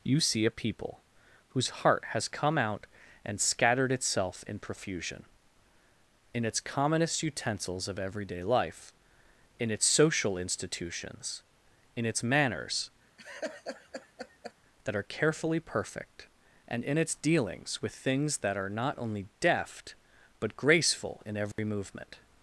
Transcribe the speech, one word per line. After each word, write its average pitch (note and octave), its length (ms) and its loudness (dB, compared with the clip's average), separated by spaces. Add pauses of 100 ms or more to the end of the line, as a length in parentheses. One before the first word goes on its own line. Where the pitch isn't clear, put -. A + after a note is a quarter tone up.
You C3+ 160 4
see A2 260 4
a A2+ 60 4
people, - 480 -4 (500)
whose C3 200 0
heart - 340 4 (100)
has A2 140 -2
come D#3 300 0
out A2 300 -2 (360)
and G#2 160 -6
scattered B2+ 520 4
itself G#2 560 0
in G#2+ 120 -6
profusion - 640 -8 (1080)
in A#2 120 0
its - 160 0
commonest D#3+ 600 2
utensils G2+ 680 -2
of G2 100 -6
everyday F#2+ 420 -6
life F#2+ 520 0 (680)
in A2+ 100 0
its G#2+ 160 0
social D3 520 4
institutions, - 1040 -6 (540)
in A#2 100 -2
its A2+ 180 -2
manners, A#2+ 680 0 (1900)
that G#2 120 -2
are G2+ 80 0
carefully D#3+ 560 0
perfect, - 680 -6 (420)
and A#2+ 160 -4
in C#3+ 140 2
its D#3+ 160 2
dealings C#3+ 680 0
with A2 100 -2
things C#3 460 0
that G2 200 0
are G2 120 -4
not A#2 280 -2
only G#2 300 -4 (120)
deft, - 540 0 (460)
but A2 160 -2
graceful - 680 2
in G#2 120 -6
every G#2 280 -2
movement. G#2 520 -4 (260)